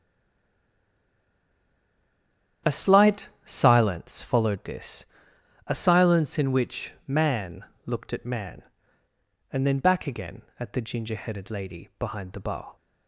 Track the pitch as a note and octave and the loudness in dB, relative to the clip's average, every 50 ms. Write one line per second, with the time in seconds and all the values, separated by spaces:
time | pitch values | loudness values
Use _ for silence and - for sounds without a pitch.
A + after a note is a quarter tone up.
0 | _ _ _ _ _ _ _ _ _ _ _ _ _ _ _ _ _ _ _ _ | _ _ _ _ _ _ _ _ _ _ _ _ _ _ _ _ _ _ _ _
1 | _ _ _ _ _ _ _ _ _ _ _ _ _ _ _ _ _ _ _ _ | _ _ _ _ _ _ _ _ _ _ _ _ _ _ _ _ _ _ _ _
2 | _ _ _ _ _ _ _ _ _ _ _ _ _ D3+ - - - - F#3+ G3 | _ _ _ _ _ _ _ _ _ _ _ _ _ 0 0 2 4 6 8 8
3 | G#3 G#3+ G#3 - - - _ _ _ - - - - C3 A#2+ A#2+ A2+ G2+ F2+ D#2+ | 8 6 4 0 -12 -20 _ _ _ -4 0 4 6 6 6 6 4 2 0 -4
4 | - - - - - - - A#2 A2 A2 G2+ F#2+ _ - C#2 A#1 - - - - | -10 -12 -12 -12 -4 0 0 2 2 0 -2 -2 _ -10 -10 -8 -10 -12 -12 -12
5 | - _ _ - _ _ _ _ _ _ _ _ _ - C#3+ - - F#3 F3 F3+ | -14 _ _ -20 _ _ _ _ _ _ _ _ _ -2 0 2 4 4 6 6
6 | F3+ F3 F3 E3 D#3 - - - C#3 C3+ C3 C3 A#2+ - - - - - - _ | 6 6 4 2 2 0 0 0 0 2 2 0 0 -2 -6 -12 -12 -12 -16 _
7 | _ - C3+ D3+ D#3+ D3+ C3 A2 F#2+ F2 E2+ - - - _ _ _ B2 A#2+ A2+ | _ -2 0 0 2 2 0 -2 -4 -8 -10 -14 -16 -20 _ _ _ -6 -6 -6
8 | - - - - - A#2+ B2 A2+ G2+ F2+ E2 - - _ _ _ _ _ _ _ | -4 -6 -8 -6 -4 -6 -6 -6 -6 -10 -12 -16 -20 _ _ _ _ _ _ _
9 | _ _ _ _ _ _ _ _ _ _ - C3+ C3+ C#3 C#3 C3+ - F#3 F#3 F3+ | _ _ _ _ _ _ _ _ _ _ -4 0 0 0 0 2 2 2 2 2
10 | - C#3+ A#2+ - F#2 F2 G2 G#2 - _ _ _ B2 - - B2+ A#2 - - A#2 | -2 -8 -8 -6 -10 -10 -12 -14 -20 _ _ _ -12 -6 -4 -6 -4 -4 -6 -6
11 | A2 A2 A2 G#2 - - G#2 G2+ F#2 - A2 G2+ G2 F2+ F#2 E2+ - - _ _ | -6 -6 -8 -6 -6 -8 -8 -8 -8 -8 -8 -8 -8 -8 -10 -14 -14 -18 _ _
12 | A2 G#2+ - G#2 F#2+ F2+ - - - G#2+ F#2+ - - - - _ _ _ _ _ | -8 -6 -6 -8 -10 -8 -10 -8 -6 -6 -6 -6 -10 -14 -20 _ _ _ _ _
13 | _ | _